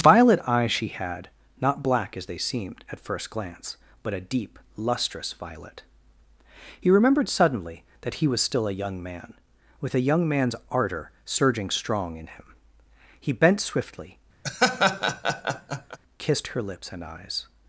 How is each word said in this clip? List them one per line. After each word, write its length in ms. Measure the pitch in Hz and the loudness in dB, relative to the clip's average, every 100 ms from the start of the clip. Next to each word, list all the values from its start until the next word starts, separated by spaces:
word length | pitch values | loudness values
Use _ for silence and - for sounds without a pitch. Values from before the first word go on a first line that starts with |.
Violet 380 | 151 208 247 196 - | 8 8 8 6 4
eyes 240 | 120 117 | 2 2
she 160 | - 107 | -2 -6
had, 420 | - 90 87 - _ _ _ | -6 -8 -8 -14 _ _ _
not 240 | 131 139 | 0 0
black 340 | 135 123 95 92 | 0 0 -2 -10
as 80 | |
they 140 | 90 85 | -10 -8
seemed 460 | - 123 92 - - | -6 -6 -8 -12 -14
at 80 | - | -16
first 300 | - 92 - | -8 -8 -6
glance 480 | 110 95 87 - - _ _ | -8 -8 -12 -16 -16 _ _
but 140 | 110 | -8
a 60 | 95 | -8
deep, 360 | 95 131 104 - _ | -4 -4 -4 -14 _
lustrous 580 | - 113 120 - 82 - | -6 -4 -2 -4 -6 -12
violet. 500 | - 85 80 85 - _ _ _ _ _ _ _ - - - | -12 -14 -12 -16 -18 _ _ _ _ _ _ _ -20 -20 -2
He 100 | 180 | 4
remembered 400 | 196 247 277 226 | 6 6 4 2
suddenly 540 | - 170 120 85 82 _ _ | 4 4 4 -6 -14 _ _
that 140 | 123 | -8
he 120 | - 151 | 0 0
was 140 | 120 | 2
still 260 | - 131 107 | 0 0 -2
a 120 | 95 | -4
young 240 | 98 95 | -6 -6
man, 320 | 87 87 - - _ _ _ _ | -10 -12 -14 -20 _ _ _ _
with 140 | 139 | -2
a 80 | 131 | 0
young 260 | 127 165 165 | 2 2 2
man's 280 | 143 127 - _ | 2 0 -2 _
ardor 400 | 127 104 85 - _ | 0 0 -2 -10 _
surging 460 | - - 135 113 95 | -8 2 2 2 -2
strong 480 | - - 107 87 80 | -4 -2 -2 -2 -8
in 80 | |
him. 300 | 80 - - - _ _ _ _ _ _ | -14 -18 -20 -20 _ _ _ _ _ _
He 120 | - | -6
bent 300 | 120 165 202 | 4 4 4
swiftly, 560 | - 139 - - 85 - _ _ - - 247 - 196 - - - - - - - - 139 - - _ _ | 0 -4 -4 -14 -16 -18 _ _ -12 0 0 4 0 2 -4 -2 -4 -4 -6 -8 -10 -12 -12 -20 _ _
kissed 300 | - 143 - | -2 -2 -2
her 140 | 131 | -6
lips 300 | 101 87 - | -6 -10 -12
and 100 | 90 | -12
eyes. 460 | 80 82 95 - - _ | -12 -14 -10 -10 -10 _